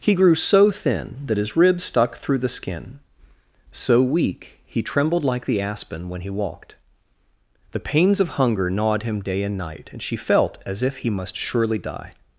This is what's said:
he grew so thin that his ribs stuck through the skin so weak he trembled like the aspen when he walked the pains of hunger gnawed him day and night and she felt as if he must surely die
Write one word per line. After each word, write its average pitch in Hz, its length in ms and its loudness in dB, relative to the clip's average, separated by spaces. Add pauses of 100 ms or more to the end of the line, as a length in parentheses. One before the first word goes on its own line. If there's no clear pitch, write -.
he 208 140 2
grew 180 180 6
so 202 380 6
thin 104 460 -2 (100)
that 113 100 0
his 104 180 -2
ribs 180 280 4
stuck - 340 2
through 135 220 0
the 123 100 -2
skin 98 500 -6 (720)
so 120 300 2
weak 131 640 -2
he - 160 -4
trembled 156 420 0
like 123 220 -2
the 110 160 0
aspen 98 480 -6
when 90 140 -6
he 95 80 -6
walked 98 460 -6 (960)
the - 80 -4
pains 180 380 2
of 175 120 2
hunger 107 400 0
gnawed 107 320 0
him 110 180 -4
day 98 240 -2
and 101 140 -4
night 82 340 -10
and 117 100 -12
she - 140 -4
felt 139 500 0
as 101 160 -4
if 135 160 -2
he 120 120 -4
must 95 260 -4
surely 113 420 -2
die - 340 -8 (260)